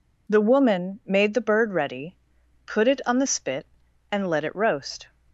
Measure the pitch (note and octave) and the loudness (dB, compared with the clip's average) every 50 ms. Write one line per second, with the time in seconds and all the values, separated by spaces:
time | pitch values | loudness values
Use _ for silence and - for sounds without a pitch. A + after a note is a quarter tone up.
0 | _ _ _ _ _ - G#3 G#3+ G#3+ G#3+ B3+ C#4 C#4 A#3+ G3+ F3+ F3+ F#3 G3 A3 | _ _ _ _ _ 2 2 2 4 4 4 4 4 4 2 0 -2 -8 -10 -14
1 | _ D#3 F#3+ G3 G3+ G#3+ G#3+ B3 A3+ - G#3 G#3+ A#3 A3 F#3 E3 C#3+ C3+ C3 B2+ | _ 0 2 2 2 2 0 -2 0 0 0 2 0 0 -2 -4 -4 -4 -8 -12
2 | C#3 F3 _ _ _ _ _ _ _ _ _ _ _ - - G#3 A3 B3+ C#4 C4+ | -14 -16 _ _ _ _ _ _ _ _ _ _ _ -6 -2 0 2 2 2 0
3 | - - B3 B3+ C#4 C4 - - _ - C3 C#3+ - _ _ _ _ _ _ _ | -2 -2 0 0 0 0 -4 -6 _ -6 -8 -8 -10 _ _ _ _ _ _ _
4 | _ _ G#3 G3+ G3 F3+ D#3+ D3 D3+ D3+ - F3+ A3 A3+ E3 C#3 - - - - | _ _ -4 -4 -2 0 -2 -2 -2 -4 -4 -2 0 0 0 -2 -6 -12 -16 -16
5 | - _ _ _ _ _ | -18 _ _ _ _ _